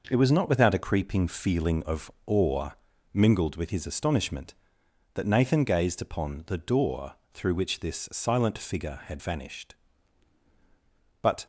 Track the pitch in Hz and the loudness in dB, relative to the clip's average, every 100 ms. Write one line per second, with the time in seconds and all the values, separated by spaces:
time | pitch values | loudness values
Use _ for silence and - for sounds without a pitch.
0 | - 123 131 156 - 131 113 92 - 101 | 0 2 4 4 2 4 4 4 2 0
1 | 92 98 85 - 101 85 82 80 - 78 | 2 0 0 0 0 2 2 0 -2 -6
2 | - _ - 104 82 67 71 - _ _ | -8 _ 0 2 4 0 -6 -12 _ _
3 | _ 98 110 98 78 80 82 90 - - | _ 4 6 6 2 -2 -4 -4 -6 -4
4 | 151 135 - 69 69 _ _ _ _ _ | 0 0 -2 -8 -10 _ _ _ _ _
5 | _ - 104 110 131 160 131 90 87 - | _ -6 2 2 4 2 2 2 0 -2
6 | - - 76 71 - 90 - 123 107 64 | -8 -6 -6 -8 -6 -8 0 0 0 -4
7 | 69 - _ - 95 87 92 - 85 - | -10 -16 _ -4 -2 0 -2 -4 -6 -8
8 | - - - 123 113 - - 87 78 67 | -12 -6 -2 2 0 -2 -8 -6 -6 -10
9 | - 73 - 80 65 - - - _ _ | -12 -8 -6 -6 -8 -16 -18 -20 _ _
10 | _ _ _ _ _ _ _ _ _ _ | _ _ _ _ _ _ _ _ _ _
11 | _ _ 110 - | _ _ 0 0